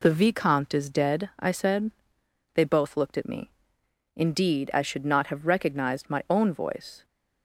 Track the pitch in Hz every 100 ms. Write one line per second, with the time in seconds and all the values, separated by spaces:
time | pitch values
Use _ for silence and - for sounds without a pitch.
0 | 175 156 220 226 180 143 143 147 143 143
1 | 143 156 196 - 185 180 196 202 214 _
2 | _ _ _ _ _ - 156 156 143 -
3 | 139 - - - - _ _ _ _ _
4 | _ - 165 147 185 143 135 143 139 139
5 | 143 143 139 143 156 185 160 139 131 131
6 | - 139 - 190 220 143 80 - - -
7 | _ _ _ _